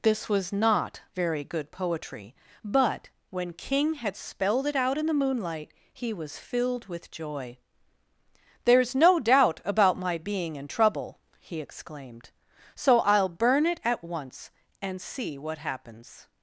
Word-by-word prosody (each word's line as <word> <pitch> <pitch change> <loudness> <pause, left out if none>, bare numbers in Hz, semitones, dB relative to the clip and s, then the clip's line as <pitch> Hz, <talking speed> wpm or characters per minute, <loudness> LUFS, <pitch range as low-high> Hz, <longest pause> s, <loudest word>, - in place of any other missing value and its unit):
This 215 -1 +2
was 195 -3 0
not 210 -2 +1
very 165 -5 -1
good 150 -1 -6
poetry, 160 - -6 0.3
but 245 +4 +1 0.2
when 180 -2 -5
king 280 - 0
had 225 -9 -4
spelled 215 +8 -1
it 290 -1 0
out 260 +1 +1
in 310 +1 -1
the 320 - +1
moonlight 230 - -2 0.2
he 235 -3 -5
was 160 -6 -8
filled 245 -2 -2
with 170 -2 -9
joy. 140 -6 -8 1.0
"There's 250 +1 +5
no 340 +5 +7
doubt 255 - +5
about 200 -2 +4
my 180 -2 -2
being 170 -2 -4
in 140 0 -10
trouble," 220 -2 +1 0.2
he 165 - -8
exclaimed; 135 -5 -12 0.5
"so 245 -4 +5
I'll 205 -1 +4
burn 245 - +3
it 340 0 0
at 235 -5 0
once, 165 -6 -8 0.3
and 190 -2 -5
see 205 - -6
what 155 +2 -6
happens." 120 -6 -9
195 Hz, 150 wpm, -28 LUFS, 160-245 Hz, 1.0 s, no